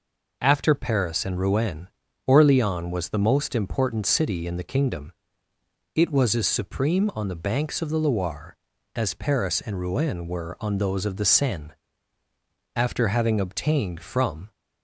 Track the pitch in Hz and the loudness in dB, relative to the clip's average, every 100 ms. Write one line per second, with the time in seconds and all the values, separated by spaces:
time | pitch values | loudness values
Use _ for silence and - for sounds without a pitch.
0 | _ _ _ _ 127 147 - 143 - 110 | _ _ _ _ 2 4 4 2 2 0
1 | 87 80 98 90 95 104 113 78 90 _ | 0 -2 -4 0 2 2 0 -4 -12 _
2 | _ _ - 139 147 131 107 87 87 87 | _ _ 4 6 8 6 4 0 -2 -4
3 | - 104 101 139 - 117 98 - 131 110 | -2 0 2 2 0 -2 -2 0 0 0
4 | 101 - 151 90 85 87 - 135 139 78 | 0 0 0 0 -2 -4 -2 0 0 -2
5 | 73 _ _ _ _ _ _ _ _ - | -10 _ _ _ _ _ _ _ _ 0
6 | 165 143 123 120 107 - 104 - 139 185 | 2 2 2 2 0 -2 -4 -2 0 2
7 | 208 113 101 82 98 120 151 - 151 160 | 0 -2 -4 -2 -2 -2 -2 -4 -2 0
8 | 156 110 90 73 76 _ _ _ _ - | 0 0 -2 -6 -14 _ _ _ _ -4
9 | 110 - - 139 95 - - 95 90 98 | -4 -2 -2 0 0 -4 -4 -4 -2 0
10 | 156 90 85 87 82 - 107 101 98 95 | -2 -2 -4 -4 -6 -6 -2 0 0 0
11 | 101 95 101 - 139 85 76 - _ _ | -2 -2 2 2 0 -4 -10 -16 _ _
12 | _ _ _ _ _ _ _ 120 123 - | _ _ _ _ _ _ _ -4 -2 0
13 | 107 117 113 110 92 - 151 151 95 85 | 2 2 2 0 -2 -2 0 0 -2 -6
14 | - 123 120 76 98 _ _ _ | -4 -2 -2 -4 -14 _ _ _